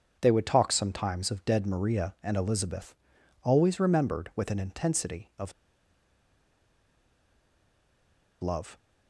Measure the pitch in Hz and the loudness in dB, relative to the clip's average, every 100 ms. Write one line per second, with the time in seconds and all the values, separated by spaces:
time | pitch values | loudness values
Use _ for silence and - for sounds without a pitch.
0 | _ _ 127 113 - 135 117 - 101 - | _ _ 4 4 4 2 4 0 -2 -2
1 | 101 90 95 98 - 110 98 92 104 113 | -4 -4 -6 -4 0 0 0 -2 0 0
2 | 87 - 101 101 92 107 95 85 - _ | -2 -6 -4 -2 0 -2 -4 -8 -12 _
3 | _ _ _ _ 127 139 180 180 185 160 | _ _ _ _ 2 4 4 2 2 2
4 | 139 78 90 - 98 104 95 - 170 160 | 2 -4 -6 -6 -4 -4 -4 -4 -2 -2
5 | 85 85 104 - 98 - _ _ _ _ | -6 -10 -14 -12 -12 -12 _ _ _ _
6 | _ _ _ _ _ _ _ _ _ _ | _ _ _ _ _ _ _ _ _ _
7 | _ _ _ _ _ _ _ _ _ _ | _ _ _ _ _ _ _ _ _ _
8 | _ _ _ _ 87 85 - - _ _ | _ _ _ _ -4 -4 -8 -18 _ _